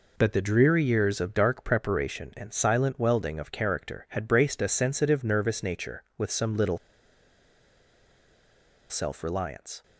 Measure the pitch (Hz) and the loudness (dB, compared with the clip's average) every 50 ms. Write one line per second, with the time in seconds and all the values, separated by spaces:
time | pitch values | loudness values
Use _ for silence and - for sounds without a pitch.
0 | _ _ _ - 110 107 - 101 92 101 104 117 131 151 165 165 151 127 117 110 | _ _ _ 0 0 2 2 0 0 2 6 6 6 6 6 2 2 2 2 2
1 | 104 101 101 - 87 92 107 104 101 117 127 - _ - 120 110 - 107 98 76 | 2 2 0 -2 -4 -2 2 4 4 4 2 -2 _ 0 0 0 0 0 0 0
2 | 69 67 - - - - - - 113 110 - - - 110 113 123 135 135 - - | -2 -4 -6 -10 -12 -12 -12 -14 -14 -10 -6 0 2 2 2 2 0 -2 -2 0
3 | 117 117 120 113 82 78 78 78 76 - - - 110 101 92 - - - - - | 2 2 2 2 0 -2 -6 -6 -8 -10 -6 -4 -2 -2 -2 -2 -4 -10 -14 -14
4 | - _ - 107 110 110 117 117 143 143 - - 107 101 - - 127 131 139 - | -14 _ -8 -8 0 2 4 4 4 2 0 -2 -2 -2 0 0 0 -2 0 0
5 | 151 143 151 139 123 110 107 104 101 113 104 - - 95 87 - - 64 58 - | 2 2 2 0 2 0 0 2 0 0 -4 -4 -4 -6 -6 -6 -8 -12 -12 -14
6 | _ _ _ - 107 - - - 113 110 110 104 107 92 85 85 _ _ _ _ | _ _ _ -6 -6 -4 -2 -4 -2 -2 0 0 2 0 0 -4 _ _ _ _
7 | _ _ _ _ _ _ _ _ _ _ _ _ _ _ _ _ _ _ _ _ | _ _ _ _ _ _ _ _ _ _ _ _ _ _ _ _ _ _ _ _
8 | _ _ _ _ _ _ _ _ _ _ _ _ _ _ _ _ _ _ - - | _ _ _ _ _ _ _ _ _ _ _ _ _ _ _ _ _ _ -8 -6
9 | - 73 69 - - 82 87 95 92 78 62 - _ - - - _ _ _ | -6 -6 -6 -6 -6 -4 -4 -4 -4 -6 -8 -14 _ -16 -16 -16 _ _ _